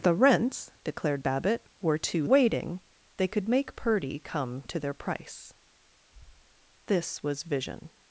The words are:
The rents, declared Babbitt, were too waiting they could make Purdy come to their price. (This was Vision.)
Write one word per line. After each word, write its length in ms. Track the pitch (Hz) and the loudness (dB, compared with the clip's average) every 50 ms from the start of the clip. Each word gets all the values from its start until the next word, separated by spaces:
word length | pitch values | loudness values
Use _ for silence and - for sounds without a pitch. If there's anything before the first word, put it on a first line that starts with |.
The 140 | - 180 170 | 4 2 4
rents, 560 | 180 240 285 220 151 202 262 - - - - - - _ | 6 6 6 6 6 2 0 -2 -6 -12 -14 -20 -8 _
declared 380 | - - - - 151 143 139 | -8 -6 -2 0 0 0 0
Babbitt, 420 | 131 135 135 139 170 190 233 233 _ _ _ _ | 0 0 -2 0 0 0 -2 -2 _ _ _ _
were 160 | 180 160 151 | 0 0 0
too 280 | 156 - - - 165 143 | 0 -2 -2 0 0 4
waiting 580 | 170 254 285 262 220 165 127 - - 170 185 _ _ _ _ _ _ _ | 6 6 6 6 6 2 0 -2 -4 -8 -10 _ _ _ _ _ _ _
they 100 | - 190 | -2 -2
could 200 | 185 - 214 196 | 0 0 -2 0
make 280 | 214 240 269 277 - - | 2 2 2 0 -2 -10
Purdy 420 | - - 233 220 196 147 135 - | -4 0 0 0 0 0 -4 -6
come 460 | 151 _ - - 156 135 120 123 135 139 | -8 _ -4 -4 -2 -2 -2 -4 -8 -8
to 160 | - - 165 | -6 -6 -4
their 160 | 147 143 143 | -4 -4 -6
price. 580 | _ - - 165 - - - - - - - - _ _ _ _ _ _ _ _ _ _ _ _ - - - - - _ _ _ _ _ _ _ _ _ | _ -6 -6 -6 -6 -8 -14 -16 -16 -18 -20 -20 _ _ _ _ _ _ _ _ _ _ _ _ -20 -20 -20 -20 -20 _ _ _ _ _ _ _ _ _
(This 340 | - 208 175 160 - - - | 0 0 0 0 -4 -10 -6
was 220 | - 147 143 143 - | -4 -4 -4 -4 -4
Vision.) 480 | 165 151 135 127 - 69 - - 160 _ _ _ _ | -2 -2 -2 -2 -4 -8 -10 -12 -18 _ _ _ _